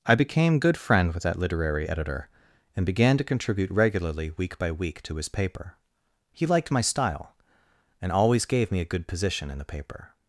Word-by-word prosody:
I 115 Hz, -, +8 dB
became 160 Hz, +3 st, +3 dB
good 170 Hz, +3 st, +4 dB
friend 90 Hz, -7 st, +3 dB
with 90 Hz, +2 st, -7 dB
that 85 Hz, -1 st, -1 dB
literary 80 Hz, -4 st, -2 dB
editor, 80 Hz, -4 st, -6 dB, 0.5 s
and 90 Hz, -, -1 dB
began 120 Hz, +9 st, +5 dB
to 145 Hz, -, -2 dB
contribute 110 Hz, -8 st, -2 dB
regularly 90 Hz, -7 st, 0 dB
week 90 Hz, -1 st, -5 dB
by 85 Hz, -2 st, -2 dB
week 80 Hz, 0 st, -6 dB
to 80 Hz, -, -9 dB
his 80 Hz, 0 st, -5 dB
paper. 95 Hz, -3 st, -6 dB, 0.6 s
He 165 Hz, -, -2 dB
liked 165 Hz, -3 st, +1 dB
my 125 Hz, -3 st, +3 dB
style, 90 Hz, -, -1 dB, 0.6 s
and 90 Hz, 0 st, -4 dB
always 110 Hz, +4 st, +4 dB
gave 120 Hz, -6 st, 0 dB
me 95 Hz, -, 0 dB
a 85 Hz, -, -3 dB
good 85 Hz, 0 st, -5 dB
position 90 Hz, -5 st, -3 dB
in 70 Hz, -, -10 dB
the 70 Hz, -, -11 dB
paper. 75 Hz, -1 st, -13 dB
90 Hz, 195 wpm, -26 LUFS, 85-115 Hz, 0.6 s, I